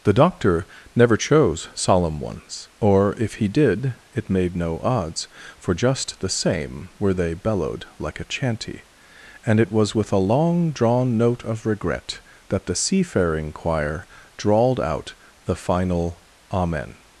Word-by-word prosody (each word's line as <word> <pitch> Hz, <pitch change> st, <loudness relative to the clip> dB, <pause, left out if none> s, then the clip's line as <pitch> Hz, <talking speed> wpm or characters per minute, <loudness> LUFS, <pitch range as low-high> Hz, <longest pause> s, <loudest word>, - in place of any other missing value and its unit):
The 105 Hz, -, +5 dB
Doctor 110 Hz, -, +4 dB, 0.3 s
never 120 Hz, -2 st, +7 dB
chose -, -, +3 dB
solemn 85 Hz, -5 st, +2 dB
ones, -, -, -11 dB
or, 100 Hz, -1 st, +5 dB
if 110 Hz, -4 st, -3 dB
he 110 Hz, -, 0 dB
did, 135 Hz, +3 st, +2 dB, 0.2 s
it 110 Hz, -, -5 dB
made 90 Hz, -1 st, +1 dB
no 85 Hz, -2 st, -3 dB
odds, -, -, -2 dB, 0.3 s
for -, -, -1 dB
just 125 Hz, 0 st, -1 dB
the 95 Hz, -, -3 dB
same 90 Hz, -, -2 dB
were 100 Hz, -2 st, +1 dB
they 85 Hz, -3 st, -2 dB
bellowed 100 Hz, +2 st, -3 dB
like -, -, -7 dB
a -, -, -9 dB
chanty, 120 Hz, -5 st, -4 dB, 0.6 s
and 110 Hz, 0 st, +4 dB
it 115 Hz, -, +3 dB
was 110 Hz, -1 st, +2 dB
with 105 Hz, -4 st, -1 dB
a 100 Hz, -, +3 dB
long 165 Hz, -, +3 dB
drawn 120 Hz, -2 st, +2 dB
note 120 Hz, +1 st, +2 dB
of 115 Hz, -1 st, -6 dB
regret 100 Hz, -, -3 dB, 0.3 s
that -, -, -2 dB
the -, -, -2 dB
seafaring 85 Hz, -, +1 dB
choir 80 Hz, -3 st, -3 dB, 0.3 s
drawled 115 Hz, +5 st, +3 dB
out 80 Hz, -4 st, -4 dB, 0.3 s
the -, -, -1 dB
final 85 Hz, -1 st, -2 dB, 0.3 s
Amen. 85 Hz, -5 st, -3 dB
100 Hz, 150 wpm, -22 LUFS, 90-120 Hz, 0.6 s, never